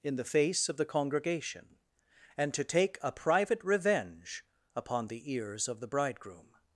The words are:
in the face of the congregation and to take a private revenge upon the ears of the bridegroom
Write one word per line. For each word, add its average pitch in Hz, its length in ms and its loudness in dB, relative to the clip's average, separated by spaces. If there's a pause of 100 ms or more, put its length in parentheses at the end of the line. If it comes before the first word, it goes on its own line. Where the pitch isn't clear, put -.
in 143 120 -2
the 123 80 -4
face 151 440 2
of 147 100 -4
the 151 80 2
congregation 147 920 -2 (600)
and 147 160 0
to 143 100 -2
take 185 380 2
a 131 100 -2
private 202 520 2
revenge 170 800 0 (320)
upon 120 320 -2
the 117 240 -8
ears 110 360 -2
of 113 120 -6
the 120 80 -8
bridegroom 117 600 -4 (280)